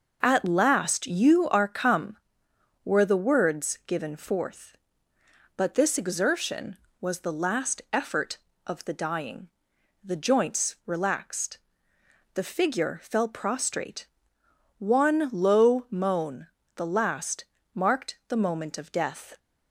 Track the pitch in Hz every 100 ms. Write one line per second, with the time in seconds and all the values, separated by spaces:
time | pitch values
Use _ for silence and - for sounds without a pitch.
0 | _ _ 247 262 - 175 240 247 175 -
1 | - 180 262 339 349 202 202 - 254 180
2 | 147 - _ _ _ _ _ _ - 196
3 | 202 190 202 285 170 151 - - - 170
4 | 151 151 - 190 - - - _ _ _
5 | _ _ _ _ _ - 190 - 302 -
6 | 185 170 208 339 - - - 190 _ _
7 | 180 170 175 156 180 233 262 - - 247
8 | - 156 143 - _ _ - 160 - 160
9 | 160 165 135 - 185 _ _ _ _ _
10 | 190 175 151 262 170 - - - - 170
11 | 196 170 - - - - _ _ _ _
12 | _ _ _ - 180 - 349 233 151 160
13 | - 220 233 - 202 254 - - - -
14 | - _ _ _ _ _ _ _ 202 247
15 | 294 311 285 196 190 214 233 254 247 185
16 | 190 180 156 127 165 _ _ - 170 190
17 | 214 147 - - - _ _ 196 190 262
18 | - - _ 233 190 165 156 156 151 170
19 | 147 - - - _ _ _